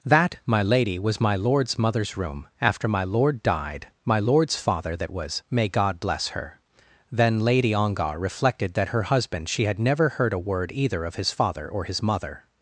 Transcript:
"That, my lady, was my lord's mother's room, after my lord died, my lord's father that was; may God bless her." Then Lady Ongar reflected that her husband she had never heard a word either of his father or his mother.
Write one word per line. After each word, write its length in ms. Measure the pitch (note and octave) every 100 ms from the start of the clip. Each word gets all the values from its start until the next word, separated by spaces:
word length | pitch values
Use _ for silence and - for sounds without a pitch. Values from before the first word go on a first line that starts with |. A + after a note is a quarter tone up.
"That, 360 | B2 D3+ F3 - -
my 160 | A2
lady, 340 | G2 B2+ A2 F2+
was 240 | G#2 G#2+
my 140 | A2
lord's 420 | G2+ A2+ C#3 B2+ -
mother's 400 | A2+ A2+ G#2 -
room, 300 | E2+ C#2+ D2 _
after 260 | A#2 - A2
my 160 | G2+
lord 380 | F#2 A2 C#3+ B2+
died, 460 | - E2 D2 D2 - _
my 160 | - A2
lord's 360 | G#2+ D3 D#3+ -
father 400 | - F2 E2 E2
that 140 | F2
was; 320 | F#2 D2+ - _
may 180 | B2 G#2+
God 300 | A2 G2 E2+
bless 300 | G2 D#2 -
her." 320 | - D#2 - _ _ _ _ _
Then 300 | A2+ A#2 A2+
Lady 340 | A2+ B2+ A#2+
Ongar 440 | G#2 G#2 F#2+ D#2 D#2
reflected 560 | F#2 - C3 - F#2+
that 160 | G#2 F#2+
her 140 | A#2
husband 440 | G2 C3+ - F2 D#2+
she 160 | -
had 160 | G#2 F#2
never 300 | A#2 D3 D#3
heard 220 | - A#2+
a 60 | F#2+
word 320 | G2 F#2 F2+
either 320 | C3+ C3+ F2+
of 120 | E2 -
his 160 | F#2+
father 360 | - A2 E2+ D#2+
or 160 | G2
his 180 | F#2 F#2+
mother. 420 | A2 G2+ D2+ C#2+ _ _